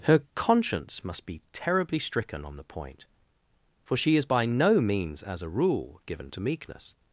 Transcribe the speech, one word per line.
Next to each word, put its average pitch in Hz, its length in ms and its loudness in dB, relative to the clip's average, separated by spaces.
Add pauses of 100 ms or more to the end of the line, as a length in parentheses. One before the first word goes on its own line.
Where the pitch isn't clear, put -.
Her 156 180 6 (140)
conscience - 680 2
must 90 220 -8
be 82 160 -10 (120)
terribly 175 460 0
stricken 95 440 -4
on 71 140 -12
the 73 60 -14
point, 69 420 -12 (800)
for - 120 0
she 156 200 4
is 147 100 2
by 123 220 2
no 151 340 4
means 101 440 0
as 87 200 -8
a 82 60 -8
rule 98 560 -2
given 71 260 -10
to 92 100 -8
meekness. - 520 -6 (200)